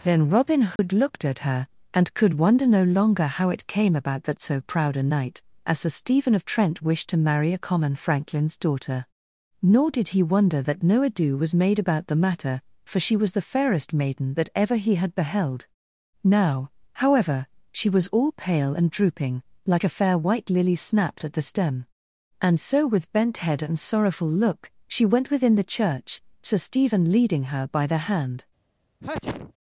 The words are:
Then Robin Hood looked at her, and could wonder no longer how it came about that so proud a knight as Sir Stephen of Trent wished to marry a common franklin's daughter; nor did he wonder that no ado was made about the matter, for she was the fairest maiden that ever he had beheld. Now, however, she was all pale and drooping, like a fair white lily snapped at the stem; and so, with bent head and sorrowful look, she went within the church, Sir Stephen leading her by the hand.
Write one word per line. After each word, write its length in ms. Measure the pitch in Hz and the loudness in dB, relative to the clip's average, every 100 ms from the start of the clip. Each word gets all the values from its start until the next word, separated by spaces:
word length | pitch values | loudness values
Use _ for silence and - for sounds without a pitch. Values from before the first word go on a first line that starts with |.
Then 280 | 175 170 147 | 2 2 4
Robin 320 | 208 269 302 | 2 2 2
Hood 300 | 202 - 185 | 2 0 0
looked 300 | 196 277 - | 0 0 -2
at 140 | 147 131 | -4 -4
her, 280 | 139 127 135 - - | -4 -4 -6 -14 -4
and 180 | 185 180 | 0 0
could 240 | - 208 147 | 2 0 4
wonder 260 | 170 247 | 4 4
no 180 | 262 202 | 4 4
longer 440 | 180 185 220 196 147 | 4 2 2 2 -2
how 220 | 139 185 | 0 -2
it 180 | - - | -2 -6
came 280 | 208 214 | 0 2
about 280 | 151 139 135 | 0 -2 -4
that 160 | - 143 | -4 -4
so 220 | - 139 | -4 -4
proud 360 | - 170 151 143 | -2 -2 -2 0
a 60 | |
knight 380 | 135 147 127 - - - | -2 -2 -4 -10 -20 -10
as 180 | - 160 | -4 -2
Sir 80 | 165 | -2
Stephen 440 | - - 262 269 | -4 -2 0 2
of 100 | 208 | 0
Trent 380 | - - 190 170 | -2 -2 -2 -2
wished 260 | 156 160 - | -2 -2 -2
to 80 | 165 | 0
marry 360 | 156 147 156 | 0 0 0
a 40 | 185 | -4
common 380 | - 175 147 | -4 -2 -2
franklin's 640 | 139 - 143 147 147 156 - | -2 -2 -4 -2 -4 -4 -2
daughter; 480 | 165 135 - 131 - _ _ _ _ _ | -2 -2 -4 -8 -8 _ _ _ _ _
nor 280 | 180 226 302 | 4 4 4
did 260 | 254 202 190 | -2 -2 0
he 60 | |
wonder 400 | 165 196 196 151 | 2 2 2 0
that 220 | 135 147 | -2 0
no 200 | 165 226 | 2 2
ado 320 | 277 - 151 | 0 0 -2
was 180 | 135 156 | 0 0
made 260 | 170 185 208 | 2 2 0
about 280 | 185 156 - | 0 -2 -2
the 80 | |
matter, 460 | 156 185 175 139 131 - - | 0 0 -2 -4 -6 -10 -20
for 160 | - 190 | -6 -4
she 160 | - 220 | 0 0
was 160 | 208 | 0
the 80 | 202 | -2
fairest 520 | - 262 277 170 - | -4 -2 0 0 -2
maiden 420 | 151 139 135 135 | -2 -2 -2 -4
that 140 | 147 160 | -2 -4
ever 220 | - 208 240 | -2 0 0
he 180 | 202 | 0
had 180 | 180 185 | 0 -2
beheld. 520 | - 151 202 151 127 - _ _ _ _ _ | -2 -2 -2 -2 -4 -12 _ _ _ _ _
Now, 480 | 190 208 175 135 135 - - | 2 4 2 0 -6 -16 -20
however, 540 | - 269 277 170 135 135 - _ | -2 2 2 2 -2 -6 -16 _
she 160 | - 214 | -4 0
was 180 | 190 175 | 2 2
all 240 | 226 294 | 0 0
pale 420 | - 185 165 139 | -2 -2 0 0
and 160 | 156 170 | 0 0
drooping, 540 | - 196 - 135 127 - - | 2 0 0 -4 -4 -10 -8
like 180 | - 175 | -2 0
a 60 | 180 | 0
fair 280 | - 190 180 | 0 0 2
white 320 | 165 240 - | 0 -2 0
lily 280 | 180 180 175 | 0 2 0
snapped 480 | - 214 165 - | 0 0 0 -4
at 80 | 151 | -6
the 80 | 156 | -4
stem; 460 | 143 - 170 131 123 _ _ _ _ _ | -2 -2 -2 -2 -8 _ _ _ _ _
and 160 | 185 170 | 0 2
so, 300 | - 285 294 | 2 2 2
with 240 | 208 - | 0 0
bent 280 | 214 233 226 | -2 -2 -2
head 220 | 165 147 | -4 -2
and 160 | 151 160 | -2 -2
sorrowful 520 | - 214 208 - 160 | 0 0 0 0 -2
look, 420 | 165 226 165 - - - | 0 0 -2 -12 -20 -8
she 180 | - | 0
went 240 | 220 240 262 | 2 2 0
within 280 | 285 247 208 | 0 4 2
the 120 | 190 | 0
church, 520 | - 202 131 - - - - | -2 0 -2 -6 -14 -14 -12
Sir 160 | - 202 | -2 -2
Stephen 540 | - 262 269 202 165 | 0 0 2 2 2
leading 400 | 214 240 151 131 | 2 2 0 -2
her 160 | 139 135 | -4 -4
by 180 | 151 | -2
the 220 | 143 160 160 | 0 -2 0
hand. 380 | 190 131 123 _ _ _ _ _ _ - 311 - - - _ | -2 -2 -6 _ _ _ _ _ _ -10 -8 -6 -10 -12 _